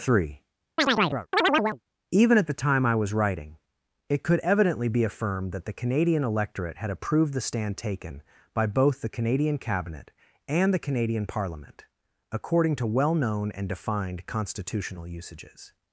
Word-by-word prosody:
Three, 85 Hz, -, +1 dB, 1.7 s
Even 235 Hz, +5 st, +7 dB
at 205 Hz, -, +5 dB
the 145 Hz, -2 st, -5 dB
time 135 Hz, -2 st, +3 dB
I 115 Hz, -2 st, +4 dB
was 105 Hz, -1 st, 0 dB
writing, 90 Hz, -8 st, -1 dB, 0.5 s
it 145 Hz, -1 st, -1 dB
could 170 Hz, +1 st, +3 dB
evidently 180 Hz, -, +3 dB
be 120 Hz, +1 st, +1 dB
affirmed 95 Hz, -3 st, -3 dB
that 95 Hz, -3 st, -7 dB
the 105 Hz, -, -6 dB
Canadian 150 Hz, +7 st, +1 dB
Electorate 105 Hz, -7 st, -3 dB
had 110 Hz, -2 st, -5 dB
approved 150 Hz, -, +1 dB
the 130 Hz, -, -2 dB
stand 105 Hz, -4 st, -3 dB
taken 95 Hz, -9 st, -7 dB, 0.3 s
by 110 Hz, 0 st, +1 dB
both 130 Hz, +5 st, +2 dB
the 115 Hz, -, -4 dB
Canadian 135 Hz, +7 st, 0 dB
Cabinet 90 Hz, -, -5 dB, 0.4 s
and 185 Hz, +6 st, +2 dB
the 180 Hz, -, -2 dB
Canadian 115 Hz, -6 st, -1 dB
Parliament 90 Hz, -8 st, -7 dB, 0.5 s
according 160 Hz, +7 st, +1 dB
to 125 Hz, -4 st, -3 dB
well 135 Hz, +8 st, +2 dB
known 105 Hz, -8 st, -1 dB
and 100 Hz, -1 st, -6 dB
defined 95 Hz, -2 st, -5 dB
constitutional 100 Hz, -4 st, -5 dB
usages. 85 Hz, -2 st, -13 dB
110 Hz, 145 wpm, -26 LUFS, 95-140 Hz, 1.7 s, Even